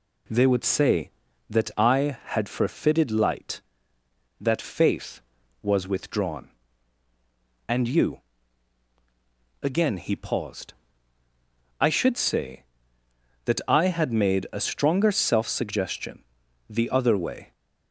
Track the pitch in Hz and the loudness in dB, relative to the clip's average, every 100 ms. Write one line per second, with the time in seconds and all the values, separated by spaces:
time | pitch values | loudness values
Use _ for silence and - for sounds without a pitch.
0 | _ _ _ 117 131 123 - - 143 90 | _ _ _ 2 4 2 0 2 2 2
1 | - _ _ _ _ 110 110 - 113 135 | -2 _ _ _ _ -2 0 2 4 4
2 | 147 123 - 113 104 - 101 - 151 156 | 0 -6 -4 -4 -4 -2 -2 2 0 2
3 | 139 110 98 73 - - _ _ _ _ | 0 2 0 -2 -10 -14 _ _ _ _
4 | _ _ _ _ 110 110 - - 165 85 | _ _ _ _ -2 -2 -4 2 2 2
5 | - - _ _ _ _ 101 101 92 98 | -8 -18 _ _ _ _ 0 0 0 -4
6 | - 107 92 73 - _ _ _ _ _ | -2 -2 -2 -4 -12 _ _ _ _ _
7 | _ _ _ _ _ _ - 123 117 156 | _ _ _ _ _ _ -4 -2 0 2
8 | 98 - _ _ _ _ _ _ _ _ | 0 -2 _ _ _ _ _ _ _ _
9 | _ _ _ _ _ _ 139 131 156 95 | _ _ _ _ _ _ -2 0 0 -2
10 | - 101 - 104 73 - - _ _ _ | -4 -6 -2 -4 -4 -12 -18 _ _ _
11 | _ _ _ _ _ _ _ _ 151 - | _ _ _ _ _ _ _ _ 0 2
12 | 254 240 - 90 67 64 _ _ _ _ | 0 0 -2 -2 -4 -12 _ _ _ _
13 | _ _ _ _ - 113 - 139 185 165 | _ _ _ _ -2 -2 2 2 2 0
14 | 147 113 101 95 95 101 - - 147 180 | 0 2 2 2 -2 -6 -6 0 2 2
15 | 214 - - 113 - - 107 101 92 - | 2 0 0 0 0 -6 -4 -2 -4 -6
16 | - - _ _ _ _ _ 107 117 131 | -10 -14 _ _ _ _ _ -2 0 2
17 | 123 101 80 62 - _ _ _ _ | 2 2 0 -8 -16 _ _ _ _